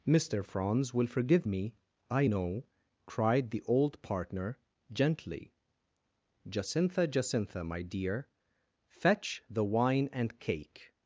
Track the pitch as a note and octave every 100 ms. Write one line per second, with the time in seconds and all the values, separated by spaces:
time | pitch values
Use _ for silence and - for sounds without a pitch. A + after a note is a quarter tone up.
0 | - D#3 - G#2 F#2+ G2 G2 A#2 C3 A#2+
1 | A#2+ C3 B2 F3 A2 F#2+ G#2 - _ _
2 | _ B2+ C#3 G2+ F2+ G2+ - _ _ _
3 | - - A2 B2+ A#2+ G#2+ - B2 D3 -
4 | - F#2+ E2+ F#2+ F#2+ C3 _ _ _ A2
5 | C#3+ D#3+ - D2 - _ _ _ _ _
6 | _ _ _ _ - G#2 - D3+ F3+ F#3
7 | E3+ C3+ - B2 G2+ F#2+ E2 E2+ F2+ F#2+
8 | F#2 G#2+ - _ _ _ _ _ _ -
9 | E3+ G#3 - - _ G#2+ G2+ A2 B2 C3
10 | C#3 C3 A#2 - - E2 - - - _